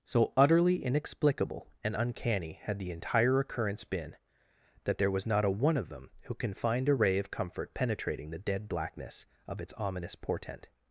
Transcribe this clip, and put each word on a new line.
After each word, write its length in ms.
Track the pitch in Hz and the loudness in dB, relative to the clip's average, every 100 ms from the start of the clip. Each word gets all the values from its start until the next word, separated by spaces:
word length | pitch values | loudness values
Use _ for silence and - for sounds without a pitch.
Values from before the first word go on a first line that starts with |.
So 300 | - 123 117 | 0 2 4
utterly 480 | - 143 165 180 180 | 6 6 6 4 2
inexplicable 840 | 127 143 - - 147 - - - - - | 0 -2 -2 0 2 2 -2 -4 -12 -8
and 120 | 110 | -6
uncanny 640 | 107 120 - 120 101 80 - | -2 -2 -2 0 0 -2 -8
had 180 | - 101 | -6 -4
the 120 | 90 | -4
entire 480 | 85 - 117 120 131 | -6 0 4 4 4
occurrence 440 | 139 - 107 104 | 2 -2 -2 -2
been 320 | - 92 76 - _ _ _ _ _ _ - | -4 -4 -4 -14 _ _ _ _ _ _ -4
that 140 | 98 | 2
there 120 | 98 | 2
was 160 | 95 110 | 2 2
not 180 | 104 | 2
a 60 | 104 | 2
one 260 | 98 143 151 | 2 2 0
of 120 | 78 | -4
them 220 | 67 67 - | -10 -14 -20
who 120 | - | -10
can 200 | 113 107 | -6 -4
find 340 | 92 117 123 135 | -2 0 2 2
a 60 | |
ray 260 | 135 104 95 | 4 4 4
of 120 | 98 | 0
comfort 440 | - 92 - 78 | -4 -4 -4 -6
penetrating 560 | - 123 110 - 76 76 | -2 -2 -2 -4 -4 -6
the 80 | 82 | -6
dead 300 | 98 98 104 | -4 -4 -2
blackness 580 | 87 78 - 64 - - _ - | -4 -4 -8 -10 -10 -14 _ -10
of 140 | 101 | -8
its 120 | - | -8
ominous 400 | - 101 92 85 | -4 -4 -4 -8
portent. 540 | - - 87 - - - _ _ | -8 -4 -4 -4 -12 -16 _ _